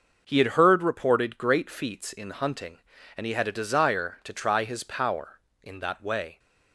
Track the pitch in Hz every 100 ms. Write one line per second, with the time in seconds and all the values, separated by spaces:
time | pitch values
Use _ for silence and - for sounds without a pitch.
0 | _ _ - 139 120 - 175 185 170 -
1 | 131 120 120 - 120 143 - - 127 95
2 | - - 101 - 139 139 87 87 _ -
3 | - - 113 113 107 107 107 139 156 98
4 | 87 - - - 110 107 113 120 - -
5 | 127 85 71 - _ _ - 95 90 92
6 | 101 110 82 - _ _ _